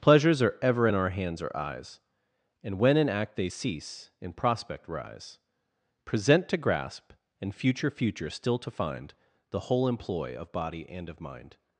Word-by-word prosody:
Pleasures 150 Hz, 0 st, +8 dB
are 115 Hz, -, +3 dB
ever 120 Hz, -2 st, +5 dB
in 110 Hz, -, +4 dB
our 95 Hz, -1 st, +2 dB
hands 90 Hz, -3 st, -5 dB
or -, -, -6 dB
eyes; -, -, -7 dB, 0.6 s
And 95 Hz, 0 st, -6 dB
when 135 Hz, +4 st, +7 dB
in 155 Hz, -2 st, +5 dB
act 105 Hz, +1 st, -3 dB
they 95 Hz, -3 st, -2 dB
cease, -, -, -7 dB
in 90 Hz, -, -9 dB
prospect 115 Hz, +7 st, -2 dB
rise: -, -, -10 dB, 0.7 s
Present 145 Hz, -, +5 dB
to 190 Hz, -, +2 dB
grasp, 155 Hz, -, -3 dB, 0.3 s
and 100 Hz, +1 st, -5 dB
future 130 Hz, +6 st, +1 dB
future 105 Hz, -, -3 dB
still 120 Hz, 0 st, -1 dB
to 120 Hz, -, -9 dB
find, -, -, -6 dB, 0.3 s
The -, -, -4 dB
whole 130 Hz, +1 st, +1 dB
employ 120 Hz, -5 st, -4 dB
of -, -, -12 dB
body 80 Hz, -1 st, -6 dB
and 90 Hz, -1 st, -11 dB
of 85 Hz, -, -14 dB
mind. -, -, -14 dB
115 Hz, 175 wpm, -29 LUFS, 95-130 Hz, 0.7 s, Pleasures